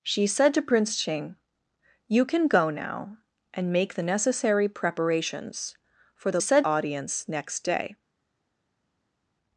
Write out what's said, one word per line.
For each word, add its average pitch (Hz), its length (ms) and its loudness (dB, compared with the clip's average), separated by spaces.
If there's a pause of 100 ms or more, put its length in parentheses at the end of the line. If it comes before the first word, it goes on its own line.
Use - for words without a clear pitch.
She 202 240 0
said 277 280 4
to 311 60 4
Prince 220 400 2
Ching: 151 340 -6 (720)
"You 240 180 4
can 330 220 2
go 170 220 4
now, - 480 -10 (360)
and 180 180 -2
make 185 220 0
the 180 100 -4
necessary 208 640 0
preparations 165 1080 -4 (400)
for - 160 -4
the 180 120 0
said' 277 260 4
audience 151 640 -2
next 151 320 -6
day." - 340 -4 (1600)